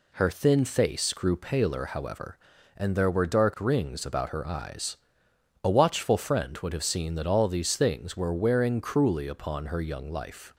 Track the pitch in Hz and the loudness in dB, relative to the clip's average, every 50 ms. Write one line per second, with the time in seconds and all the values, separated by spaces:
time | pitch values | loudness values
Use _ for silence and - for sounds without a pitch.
0 | _ _ _ - 98 90 - - - 147 143 139 131 - - - 110 - - - | _ _ _ 0 0 0 0 2 4 4 6 6 4 2 2 2 2 2 2 -2
1 | - - - - - 92 87 - - - 139 135 117 85 67 64 65 - - 76 | -4 -4 -4 0 2 2 2 0 -2 -2 0 0 2 0 0 -4 -6 -6 -6 -6
2 | 69 58 - - - - - _ _ _ _ _ _ _ _ - 101 101 95 98 | -6 -6 -8 -10 -12 -14 -14 _ _ _ _ _ _ _ _ -4 -2 0 2 4
3 | 95 95 87 92 90 82 113 110 110 107 - - 98 117 147 127 82 69 62 - | 2 4 4 2 2 4 4 4 4 4 2 0 0 0 0 0 0 -4 -6 -8
4 | - - 64 67 64 - - 78 - 76 87 71 - - - - - - - _ | -6 -4 -4 -4 -4 -2 -4 -6 -4 -4 -6 -6 -8 -10 -10 -8 -8 -8 -8 _
5 | _ _ _ _ _ _ _ _ _ _ _ _ - 95 95 123 156 165 - - | _ _ _ _ _ _ _ _ _ _ _ _ 0 2 6 6 4 4 2 -2
6 | - - 110 98 - - 147 113 73 65 73 - - 85 73 78 - - - 92 | 0 2 0 0 2 -2 -2 -2 -2 -4 -8 -8 -6 -4 -4 -4 -4 -2 -2 -2
7 | 82 80 82 80 76 85 95 110 110 95 90 87 87 - - - 147 117 73 57 | -2 -2 -4 -2 0 2 2 2 2 2 0 -2 -2 -2 0 2 2 0 0 -2
8 | 58 87 - 90 90 85 85 85 101 117 123 123 123 120 120 117 - - - 147 | -8 -10 -6 -4 -2 -2 0 2 2 2 2 2 2 2 0 -2 -4 0 2 4
9 | 147 120 87 76 71 71 71 - - 80 73 73 76 73 85 85 82 78 73 65 | 4 4 4 0 -2 -6 -8 -6 -6 -4 -4 -4 -4 -4 -4 -4 -2 -4 -6 -6
10 | 67 76 80 76 55 - - - - - _ | -8 -6 -6 -6 -8 -8 -14 -18 -20 -20 _